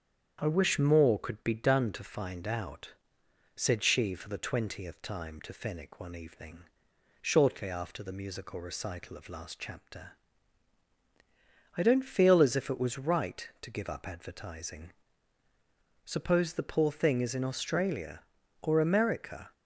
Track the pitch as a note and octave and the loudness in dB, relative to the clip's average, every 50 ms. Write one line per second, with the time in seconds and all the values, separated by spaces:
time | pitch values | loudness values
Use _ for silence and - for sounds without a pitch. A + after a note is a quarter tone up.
0 | _ _ _ _ _ _ _ - D3+ D#3 D#3 F#3 F#3 - - - C#3+ D3 D3+ D#3 | _ _ _ _ _ _ _ -2 -2 2 2 4 2 2 2 2 4 6 8 8
1 | D3 B2+ G#2+ G2 - - A2 - _ A#2 A2+ A2+ - C3+ C3+ C3+ B2+ G#2+ F#2 - | 8 8 6 2 0 -6 -8 -4 _ -2 -2 2 4 4 4 4 4 0 -2 -6
2 | G#2 - - A2 G2+ F2+ F#2 F2 E2 G#2 A#2 A2+ G2 D2+ C#2 - - - - _ | -12 -10 -8 -6 -6 -6 -6 -6 -4 -4 -4 -4 -4 -8 -10 -12 -16 -20 -20 _
3 | _ _ _ _ _ _ _ _ _ _ _ - - - A#2+ G#2+ - - - B2+ | _ _ _ _ _ _ _ _ _ _ _ -4 0 0 2 2 2 2 2 2
4 | A#2 G2 F#2 - - G2+ G2+ F#2+ - - - A#2+ A2+ G2+ - - F#2+ E2+ - _ | 0 0 -4 -6 -8 -10 -8 -6 -4 -2 -2 -2 -2 -2 -4 -8 -8 -10 -10 _
5 | - - G#2 F2+ E2 D#2+ D#2+ D#2 - - - - - A#2 F#2 E2 D2 - - - | -10 -8 -6 -6 -6 -8 -10 -12 -12 -12 -12 -8 -6 -6 -6 -6 -12 -14 -14 -14
6 | F#2+ F2 F2 E2+ E2 D#2+ - _ D#2+ D#2 D#2 E2 F2 - _ _ _ _ _ _ | -12 -10 -10 -10 -12 -12 -14 _ -16 -16 -16 -18 -20 -20 _ _ _ _ _ _
7 | _ _ _ _ - - - D#3+ C#3+ B2+ - - G#2+ F#2+ F2+ F2 F2 - - - | _ _ _ _ -6 2 4 6 4 4 2 -2 -8 -6 -4 -4 -6 -6 -8 -12
8 | G2+ G2 F#2 G2 G2 G2 F#2 G2 F#2 - - F2+ E2+ F2 - - - G#2 F2+ F2 | -10 -8 -8 -8 -8 -8 -8 -8 -10 -10 -10 -10 -8 -8 -8 -6 -6 -6 -6 -8
9 | - - F#2 D2+ - - F2 D#2+ E2 - - _ - - F#2 - _ _ - F2+ | -10 -12 -14 -14 -12 -12 -12 -10 -10 -12 -12 _ -12 -12 -12 -14 _ _ -16 -16
10 | F2 F2+ - _ _ _ _ _ _ _ _ _ _ _ _ _ _ _ _ _ | -16 -16 -20 _ _ _ _ _ _ _ _ _ _ _ _ _ _ _ _ _
11 | _ _ _ _ _ _ _ _ _ _ _ _ _ _ _ - F3 A3+ B3+ C4 | _ _ _ _ _ _ _ _ _ _ _ _ _ _ _ 2 4 4 4 4
12 | C4 - - - F#3 F#3 F#3 E3+ D3+ B2 A#2+ C#3 - - C3+ - B2+ B2 - C#3 | 2 -2 2 6 8 8 10 10 8 6 6 -2 -2 -2 -2 0 0 -2 -2 -4
13 | C3 D3+ F3 E3 A2+ F2+ - - - - _ _ - - A2 G#2+ G2 - D#2 - | -2 0 0 0 0 -4 -6 -10 -16 -16 _ _ -16 -10 -8 -6 -6 -6 -8 -8
14 | - G2 F2+ E2+ - - F2+ - - F#2+ E2 D#2+ D#2+ - - D2+ D#2+ F2 _ _ | -8 -10 -10 -10 -12 -14 -12 -10 -12 -10 -10 -10 -10 -10 -12 -12 -14 -16 _ _
15 | _ _ _ _ _ _ _ _ _ _ _ _ _ _ _ _ _ _ _ _ | _ _ _ _ _ _ _ _ _ _ _ _ _ _ _ _ _ _ _ _
16 | _ - - D#3 - - F3+ F3 F3 D#3+ - - C#3+ - - E3 D#3 D3+ - - | _ -6 -6 -6 2 4 4 4 4 0 -2 -4 -6 0 2 2 2 2 2 2
17 | - D#3 C3 B2 B2 A#2 B2 B2+ C3 C3 B2+ - - - D#3+ E3+ F#3+ G3 D#3 G2+ | 2 4 4 4 0 0 -2 -2 -2 -2 -4 -6 -4 -2 -2 0 0 0 -2 -4
18 | D#2+ D2+ - - _ _ _ _ _ _ _ _ - D#3+ D#3 D#3+ D#3 E3 F#3 G#3 | -6 -8 -12 -14 _ _ _ _ _ _ _ _ -2 2 2 4 4 4 2 2
19 | A3+ A3+ D#3 - - - - - - - _ _ _ | 2 0 -2 -4 -6 -12 -12 -12 -12 -16 _ _ _